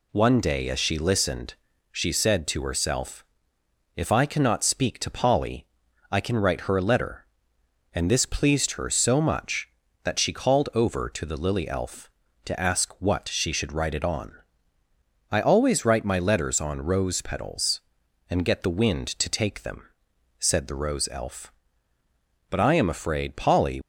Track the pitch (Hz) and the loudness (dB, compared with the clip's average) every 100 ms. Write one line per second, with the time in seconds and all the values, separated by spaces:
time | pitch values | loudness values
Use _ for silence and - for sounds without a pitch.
0 | _ 101 113 127 87 69 65 65 - 80 | _ 2 4 6 2 0 -2 -2 -2 0
1 | 82 98 - 64 60 - _ _ _ - | 2 2 0 -4 -10 -16 _ _ _ -4
2 | 85 76 113 98 73 76 67 67 - 65 | -2 0 2 2 0 -4 -4 -4 -2 -4
3 | 69 - _ _ _ _ _ _ _ - | -6 -14 _ _ _ _ _ _ _ -8
4 | 87 110 143 160 131 101 - - 123 - | 2 2 2 2 2 2 -2 0 -2 -2
5 | - - - 101 62 67 _ _ _ _ | -10 0 2 2 0 -8 _ _ _ _
6 | _ 98 - 120 98 82 - 95 92 123 | _ -4 0 2 2 2 0 0 2 0
7 | - - _ _ _ _ _ _ _ 87 | 0 -10 _ _ _ _ _ _ _ -2
8 | 85 131 - - 143 139 - - 67 - | 2 2 0 0 2 2 0 -4 -4 0
9 | - 139 160 - - - - _ _ _ | 2 2 2 -2 -4 -8 -8 _ _ _
10 | - - - - 127 135 147 113 110 67 | -6 -2 -2 0 2 2 2 0 0 0
11 | 58 - 76 73 87 101 - 65 62 - | -6 -6 -6 -2 -2 -2 -2 -6 -8 -12
12 | - _ _ _ - - 90 92 - - | -20 _ _ _ -8 -2 0 0 -4 -2
13 | 92 92 - - 85 76 73 76 80 73 | 0 0 -2 -4 -4 -4 -4 -4 -2 -2
14 | 87 87 - - _ _ _ _ _ _ | -2 -4 -8 -18 _ _ _ _ _ _
15 | _ _ _ 104 135 202 269 190 117 113 | _ _ _ 0 4 4 4 2 4 2
16 | 101 92 90 107 67 - 76 69 73 92 | 2 0 2 2 0 -2 -2 -4 0 0
17 | 95 87 - 67 50 - - - _ _ | 0 -4 -6 -8 -8 -4 -4 -4 _ _
18 | _ _ _ 90 87 101 98 87 117 73 | _ _ _ 0 0 0 0 2 2 2
19 | 62 - - - 104 - - - - _ | -4 -6 -6 -2 -4 -4 -10 -12 -18 _
20 | _ _ _ _ - 87 65 69 76 71 | _ _ _ _ 0 0 -2 -4 -4 -4
21 | - 67 62 - - _ _ _ _ _ | -6 -6 -10 -12 -20 _ _ _ _ _
22 | _ _ _ _ _ 90 117 170 95 76 | _ _ _ _ _ 0 4 4 2 0
23 | 87 76 71 - - 170 76 65 | -2 -2 -4 -2 2 4 2 -2